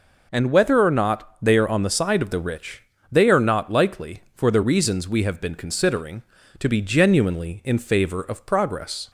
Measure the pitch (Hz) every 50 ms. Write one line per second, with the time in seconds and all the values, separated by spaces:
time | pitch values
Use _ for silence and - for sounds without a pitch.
0 | _ _ _ _ _ _ - 123 127 127 139 180 214 247 277 247 208 180 147 123
1 | 104 104 110 - - - _ _ 110 110 113 110 110 101 110 104 98 95 - -
2 | 160 190 214 190 131 98 92 90 82 87 80 78 - - - - _ _ _ _
3 | _ _ 123 156 202 240 196 139 113 110 110 104 98 - 104 131 175 196 - -
4 | 80 76 90 - _ _ _ - - 120 110 110 98 117 160 196 160 117 98 92
5 | 85 92 113 113 95 104 87 82 - 87 82 - - 85 - - - 185 131 85
6 | 80 76 90 113 _ _ _ _ _ _ _ - - 135 117 107 101 95 - 151
7 | 180 202 196 151 107 92 87 82 85 85 87 104 _ 135 120 113 - - 110 98
8 | 95 80 85 92 90 - 110 - _ - 202 190 208 139 101 80 - - - -
9 | - -